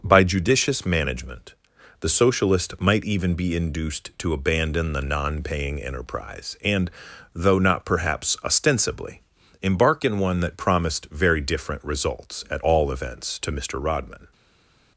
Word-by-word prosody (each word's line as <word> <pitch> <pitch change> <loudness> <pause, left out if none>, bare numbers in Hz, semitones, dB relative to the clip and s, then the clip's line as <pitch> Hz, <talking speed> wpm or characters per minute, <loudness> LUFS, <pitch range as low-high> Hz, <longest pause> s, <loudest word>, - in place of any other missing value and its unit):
By 95 -2 +9
judicious 125 - +2
management 75 -8 -3 0.5
the - - -2
Socialist 95 -3 +3
might 100 +3 +3
even 95 -4 -1
be 85 0 -2
induced 80 -2 -5
to 85 - -2
abandon 80 +2 0
the 70 - -2
non 75 +2 -3
paying 70 -3 -5
enterprise, 60 0 -9
and, 100 -3 +1 0.4
though 95 +2 +3
not 95 -2 +3
perhaps - - 0
ostensibly, - - +2 0.4
embark 95 - +3
in 105 -7 +1
one 90 -2 0
that 85 0 -3
promised 85 -5 0
very 80 0 +3
different 70 - -4
results - - -4
at - - -4
all 80 -2 +3
events 65 0 -6
to - - -4
Mister - - -5
Rodman. - - -5
85 Hz, 135 wpm, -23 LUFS, 75-95 Hz, 0.5 s, By